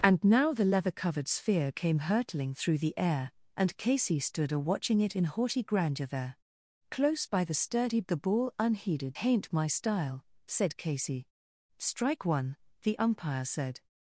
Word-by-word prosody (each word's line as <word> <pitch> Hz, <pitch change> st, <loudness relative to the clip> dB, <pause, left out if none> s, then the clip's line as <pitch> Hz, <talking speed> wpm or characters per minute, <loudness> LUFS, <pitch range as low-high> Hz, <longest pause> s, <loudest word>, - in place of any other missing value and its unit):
And 190 Hz, -4 st, +7 dB
now 255 Hz, +10 st, +7 dB
the 225 Hz, -7 st, +2 dB
leather 190 Hz, -1 st, +3 dB
covered 160 Hz, -5 st, -3 dB
sphere 170 Hz, -10 st, +1 dB
came 160 Hz, +1 st, +1 dB
hurtling 155 Hz, -, -1 dB
through 155 Hz, +2 st, +1 dB
the 155 Hz, 0 st, -2 dB
air, 145 Hz, -8 st, 0 dB, 0.3 s
And 190 Hz, 0 st, +1 dB
Casey 235 Hz, -, +2 dB
stood 150 Hz, +2 st, -1 dB
a 150 Hz, -, +1 dB
watching 195 Hz, +7 st, +2 dB
it 205 Hz, -2 st, 0 dB
in 185 Hz, -2 st, +2 dB
haughty 240 Hz, -, 0 dB
grandeur 165 Hz, -, 0 dB
there; 130 Hz, 0 st, -6 dB, 0.5 s
Close 295 Hz, +3 st, +1 dB
by 185 Hz, -3 st, +1 dB
the 165 Hz, -, -4 dB
sturdy 235 Hz, -, +1 dB
the 175 Hz, -, 0 dB
ball 215 Hz, -, 0 dB
unheeded 195 Hz, -, -1 dB
hain't 245 Hz, -7 st, +1 dB
my 155 Hz, -1 st, +1 dB
style," 150 Hz, -, -1 dB, 0.2 s
said 190 Hz, -7 st, 0 dB
Casey 135 Hz, -4 st, -3 dB, 0.5 s
"Strike 270 Hz, 0 st, -1 dB
one," 140 Hz, -4 st, 0 dB, 0.3 s
the 215 Hz, -1 st, 0 dB
Umpire 165 Hz, -, 0 dB
said. 130 Hz, -1 st, -4 dB
175 Hz, 165 wpm, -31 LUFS, 145-220 Hz, 0.5 s, And